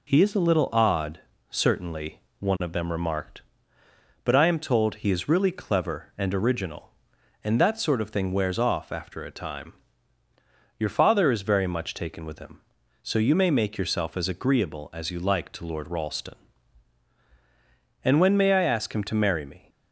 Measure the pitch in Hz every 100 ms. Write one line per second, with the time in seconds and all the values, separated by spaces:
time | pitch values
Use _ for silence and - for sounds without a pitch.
0 | - 139 208 208 170 160 139 113 110 82
1 | 76 78 _ _ _ - 131 87 87 80
2 | 78 - _ _ 101 95 87 87 85 85
3 | 85 78 - - _ _ _ _ _ _
4 | _ _ - 131 170 165 - 117 110 -
5 | 101 90 - 175 196 - - 98 85 76
6 | - - 98 95 113 123 90 76 - _
7 | _ _ _ _ 110 117 185 220 - 127
8 | 107 104 95 95 95 92 120 85 - 82
9 | - 82 76 - 80 73 76 _ _ _
10 | _ _ _ _ _ _ _ _ 107 -
11 | 165 214 165 113 95 101 92 87 82 -
12 | 82 - 78 76 71 78 _ _ _ _
13 | - 113 113 175 185 135 107 - 90 -
14 | 82 92 87 87 127 135 87 76 76 82
15 | 82 87 92 95 - - 85 78 76 85
16 | 76 - - - _ _ _ _ _ _
17 | _ _ _ _ _ _ _ _ _ _
18 | 127 147 190 202 196 190 165 113 - 113
19 | 101 107 104 85 71 - _ _ _